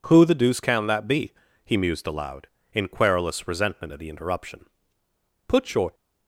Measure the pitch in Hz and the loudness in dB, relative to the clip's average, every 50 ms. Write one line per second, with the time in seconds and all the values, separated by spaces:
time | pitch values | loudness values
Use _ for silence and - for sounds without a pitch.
0 | - - 165 165 170 160 175 135 120 123 123 - - - 120 113 107 107 107 107 | 4 8 8 8 8 6 4 2 2 2 2 0 -2 0 0 0 0 0 -2 -2
1 | 107 107 139 156 120 - _ _ _ _ _ _ _ - 120 98 92 87 80 - | 0 -2 -2 -2 -4 -8 _ _ _ _ _ _ _ -2 0 0 2 0 -2 -2
2 | - 82 76 76 73 69 67 67 - _ _ _ _ _ _ 107 98 - - - | -6 -8 -8 -6 -8 -10 -12 -14 -20 _ _ _ _ _ _ -4 -4 -4 -2 0
3 | 113 101 92 87 87 85 - - - - 87 85 104 101 87 _ - 78 73 76 | 2 2 2 2 0 -4 -6 -8 -8 -8 -4 -4 -4 -4 -4 _ -14 -14 -14 -14
4 | 80 78 76 78 82 90 90 87 - - - - - _ _ _ _ _ _ _ | -14 -14 -14 -10 -6 -6 -6 -6 -6 -14 -20 -20 -20 _ _ _ _ _ _ _
5 | _ _ _ _ _ _ _ _ _ - - 269 - - - 117 92 82 _ _ | _ _ _ _ _ _ _ _ _ 0 0 0 0 0 -2 -2 -2 -2 _ _
6 | _ _ _ _ _ | _ _ _ _ _